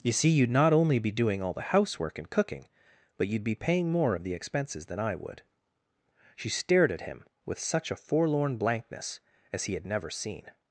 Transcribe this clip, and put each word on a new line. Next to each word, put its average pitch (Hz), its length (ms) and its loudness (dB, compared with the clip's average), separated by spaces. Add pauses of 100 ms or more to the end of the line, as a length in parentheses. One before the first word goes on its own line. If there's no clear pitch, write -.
You 120 80 2
see 151 180 2
you'd 135 220 4
not 151 240 4
only 156 240 4
be 110 140 0
doing 107 300 0
all 92 120 -2
the - 200 -4
housework 185 440 0
and - 120 -10
cooking, 69 380 -2 (500)
but 98 100 0
you'd 104 160 -2
be 110 120 -2
paying 170 360 0
more 147 240 2
of 87 100 -4
the 92 100 -4
expenses 87 520 -8
than 90 140 -6
I 107 160 -2
would." - 260 -12 (920)
She - 140 -6
stared 175 420 4
at 80 100 -4
him 65 220 -10 (220)
with - 120 -4
such - 320 -4
a 95 60 -2
forlorn 147 640 0
blankness - 600 -4 (320)
as 95 120 -6
he 101 100 -4
had 85 140 -6
never 95 240 -2
seen. - 400 -10 (200)